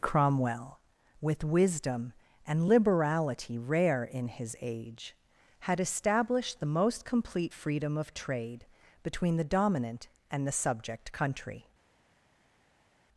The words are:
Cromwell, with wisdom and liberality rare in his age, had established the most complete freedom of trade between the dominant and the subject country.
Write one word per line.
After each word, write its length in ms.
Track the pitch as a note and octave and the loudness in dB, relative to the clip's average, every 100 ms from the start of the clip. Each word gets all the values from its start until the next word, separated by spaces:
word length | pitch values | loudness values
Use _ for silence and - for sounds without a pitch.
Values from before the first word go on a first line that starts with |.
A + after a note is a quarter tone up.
Cromwell, 760 | - D#3 C#3+ C#3 B2 A#2 B2+ - _ _ _ - | 2 4 4 4 0 -2 -10 -20 _ _ _ -6
with 220 | D3+ D3+ | -2 -2
wisdom 680 | D#3 E3+ F#3+ D#3+ C#3 B2 B2 - _ _ - | 2 4 4 2 -4 -4 -6 -12 _ _ -2
and 220 | D3+ E3+ | 0 6
liberality 920 | A#3+ G#3+ F3 D3 E3 D3+ A#2+ - A#2 | 6 6 4 4 2 0 -4 -6 -8
rare 460 | A#2+ D#3 F3 C3 | -2 2 4 2
in 240 | A#2 C3 B2 | -2 -6 -6
his 260 | - A2+ - | -6 -10 -8
age, 540 | B2 A#2 A#2 A2+ - _ _ _ _ _ | -8 -8 -10 -14 -18 _ _ _ _ _
had 180 | - F3+ | -2 0
established 800 | F3+ - G#3 G#3+ A#3+ B3 A#3+ - | 0 0 2 2 2 0 -2 -4
the 60 | D3 | -2
most 380 | D#3+ G#3+ - | 2 2 0
complete 500 | - A#3+ - F3+ E3+ | 0 0 0 -4 -4
freedom 460 | - D#3 D3 D3 D3+ | -4 -2 0 0 -2
of 160 | D3+ | -4
trade 540 | - - B2+ A#2 A#2+ - _ - _ | -8 -4 -4 -4 -10 -18 _ -20 _
between 340 | E3 - F3 E3 | -8 -2 0 2
the 80 | |
dominant 640 | D3+ F#3+ G#3 E3 A#2 A#2 - _ _ | 2 2 4 2 -2 -6 -14 _ _
and 180 | C#3+ C#3 | -2 -2
the 40 | |
subject 600 | - D3 A2+ - A2+ - | 0 0 -2 -6 -12 -12
country. 580 | - C#3 C#3 - G#2+ _ _ _ _ _ _ _ _ _ _ _ _ _ _ _ | -4 -4 -4 -10 -14 _ _ _ _ _ _ _ _ _ _ _ _ _ _ _